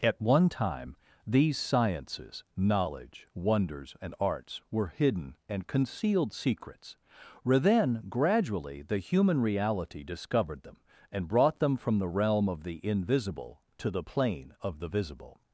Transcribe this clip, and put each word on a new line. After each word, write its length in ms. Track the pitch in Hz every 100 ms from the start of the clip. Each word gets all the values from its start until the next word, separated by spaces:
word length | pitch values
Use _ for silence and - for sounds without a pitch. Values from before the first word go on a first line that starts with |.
At 160 | 117 -
one 300 | 110 143 180
time 460 | - 104 67 64 - _ _ -
these 320 | 127 156 139
sciences, 840 | - 127 113 82 67 - 58 - _ -
knowledge, 720 | 98 101 87 69 64 - -
wonders, 640 | 85 92 107 90 71 69 -
and 140 | 92 -
arts 400 | 98 76 - - _
were 160 | 110 92
hidden 480 | - 147 95 69 - -
and 180 | 101 -
concealed 640 | 135 135 - 214 196 127
secrets; 640 | - 135 110 - - - - _ - - -
then 580 | 123 135 160 233 151 117 95
gradually 720 | 120 156 226 151 98 71 71
the 180 | 76 104
human 420 | - 180 196 151
reality 640 | 113 101 104 101 85 78
discovered 580 | 71 87 - 120 80 73
them, 140 | - - _ _ _
and 160 | 101 85
brought 320 | 113 143 -
them 160 | 147
from 240 | 131 - 107
the 80 | 90
realm 400 | 90 107 107 101
of 160 | 85
the 160 | 82 82 104
invisible 760 | 104 90 135 98 69 60 - _ _
to 120 | 113
the 120 | 92
plane 540 | 82 - 127 78 65 -
of 200 | 101 76
the 80 | 80
visible. 520 | 101 82 69 - - _